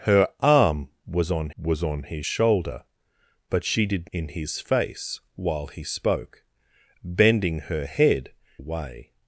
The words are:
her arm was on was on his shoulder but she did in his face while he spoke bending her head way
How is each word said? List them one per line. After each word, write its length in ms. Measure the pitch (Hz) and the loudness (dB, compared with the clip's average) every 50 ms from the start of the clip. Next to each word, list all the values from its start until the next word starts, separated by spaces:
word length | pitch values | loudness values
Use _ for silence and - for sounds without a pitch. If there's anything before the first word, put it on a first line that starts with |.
| - | 4
her 240 | 110 101 98 95 - _ _ | 6 6 6 6 4 _ _
arm 500 | - 143 147 143 113 85 78 73 69 - _ _ _ | 4 6 6 6 6 4 2 -2 -6 -10 _ _ _
was 260 | - 82 87 85 80 | -4 -2 -2 0 0
on 200 | 87 82 78 73 - | 0 -2 -2 -6 -8
was 280 | - 82 82 80 76 85 | -4 0 0 0 0 0
on 220 | 78 76 73 69 | -2 -2 -4 -6
his 220 | - - 78 71 | -6 -8 -6 -6
shoulder 600 | - - - 113 117 107 95 82 - 62 57 _ _ _ _ _ _ _ _ _ _ _ _ _ _ | -6 -2 0 2 4 4 2 0 -4 -8 -10 _ _ _ _ _ _ _ _ _ _ _ _ _ _
but 160 | - 87 - | -2 -2 -2
she 220 | - - 113 107 | -2 0 0 0
did 240 | 98 101 90 85 - | 0 0 -4 -4 -6
in 180 | - 87 80 76 | -6 -6 -6 -6
his 300 | - 85 78 78 - - | -6 -8 -8 -6 -8 -12
face 640 | - - 131 127 - - - - - - - - _ _ _ | -2 0 0 0 0 -2 -6 -12 -12 -12 -12 -14 _ _ _
while 320 | - 92 87 78 76 73 | -4 -4 -2 -2 -2 -6
he 180 | 71 - - 76 | -8 -12 -12 -10
spoke 580 | - - - - 110 95 71 57 _ - _ _ _ _ _ _ _ _ _ _ _ _ _ | -10 -10 -2 0 0 0 0 -2 _ -18 _ _ _ _ _ _ _ _ _ _ _ _ _
bending 580 | - 87 87 87 107 110 117 110 95 85 82 78 | -12 -6 2 4 6 6 6 4 0 -2 -2 -4
her 260 | - - 85 78 71 | -4 -4 -4 -4 -4
head 460 | 69 - - 147 151 82 67 64 - - _ _ _ _ | -6 2 2 4 4 4 2 -2 -12 -20 _ _ _ _
way 540 | - 67 76 82 80 76 65 60 58 57 _ _ _ _ | -16 -10 -8 -6 -6 -6 -8 -12 -16 -20 _ _ _ _